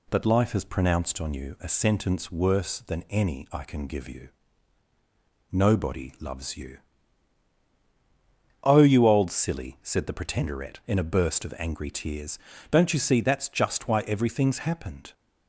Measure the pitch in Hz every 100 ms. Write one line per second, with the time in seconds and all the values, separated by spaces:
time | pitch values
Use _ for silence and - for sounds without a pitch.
0 | _ 98 110 117 120 101 - - 90 87
1 | 85 - 80 71 67 73 - - 107 104
2 | 98 90 - 85 92 98 87 - - 82
3 | - 104 98 67 - 73 73 78 69 71
4 | 64 64 65 _ _ _ _ _ _ _
5 | _ _ _ _ _ 92 98 107 71 65
6 | 65 - 73 65 67 - 65 65 _ _
7 | _ _ _ _ _ _ _ _ _ _
8 | _ _ _ _ _ _ 139 147 147 131
9 | 113 104 92 - - 67 64 - - 98
10 | 76 - - - 80 67 69 - - 98
11 | 82 95 85 - 80 - 82 78 73 -
12 | 82 73 73 - - - - 160 175 151
13 | - 123 117 139 - - 110 - - 107
14 | - 104 117 - 135 131 160 165 - 69
15 | - _ _ _